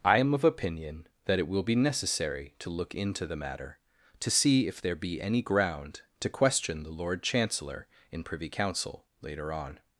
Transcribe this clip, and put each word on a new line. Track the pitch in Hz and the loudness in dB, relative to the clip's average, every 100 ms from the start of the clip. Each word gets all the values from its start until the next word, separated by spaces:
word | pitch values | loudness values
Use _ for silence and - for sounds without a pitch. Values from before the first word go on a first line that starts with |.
I | 90 | 6
am | 107 139 | 6 6
of | 143 | 6
opinion | 160 - 90 80 78 80 - _ | 4 4 -4 -4 -8 -10 -14 _
that | - 95 | 0 2
it | 80 | 2
will | 98 | 0
be | 95 | 2
necessary | 117 143 135 92 - 78 69 69 _ | 4 4 0 -2 0 -2 -4 -10 _
to | - | -6
look | 85 - | -6 -4
into | - 101 92 87 | -2 -4 -2 -4
the | 78 | -4
matter, | 71 65 69 - _ _ _ _ | -6 -8 -12 -14 _ _ _ _
to | - | 0
see | - 147 131 95 | 4 6 4 4
if | - | -2
there | 90 | -4
be | 85 90 85 | -4 -4 -4
any | 98 120 | 0 0
ground | 120 98 92 76 71 - _ _ | 4 4 4 -2 -10 -14 _ _
to | - | -6
question | - 135 - - 80 | 4 4 4 -2 -6
the | 78 | -8
Lord | 80 87 90 | -6 -4 -2
Chancellor | - 123 110 - 71 69 - _ _ | 0 0 0 -2 -6 -10 -12 _ _
in | 80 | -10
Privy | - 80 80 | -8 -6 -6
Council | - 98 87 - - _ _ | -2 -2 -2 -6 -10 _ _
later | - 76 76 | -10 -8 -6
on. | 80 71 80 _ | -6 -8 -12 _